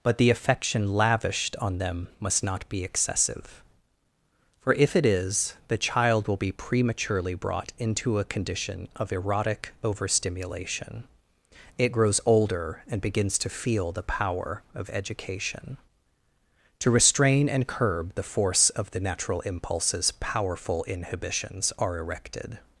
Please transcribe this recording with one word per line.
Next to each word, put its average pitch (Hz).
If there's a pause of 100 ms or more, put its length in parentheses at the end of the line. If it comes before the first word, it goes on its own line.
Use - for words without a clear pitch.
But 120
the 120
affection 110
lavished 107
on 92
them 90 (120)
must 95
not 95
be 95
excessive. - (960)
For 131
if 143
it 165
is 95 (120)
the 113
child 117
will 101
be 95
prematurely 107
brought 90
into 110
a 98
condition 90
of 104
erotic 101 (100)
overstimulation. 92 (720)
It 123
grows 110
older 95
and 101
begins 101
to 98
feel 98
the 92
power 95 (120)
of 101
education. - (1000)
To 123
restrain 135
and 131
curb 90
the 98
force -
of 104
the -
natural 92
impulses 87
powerful 90
inhibitions 90
are 90
erected. 82 (200)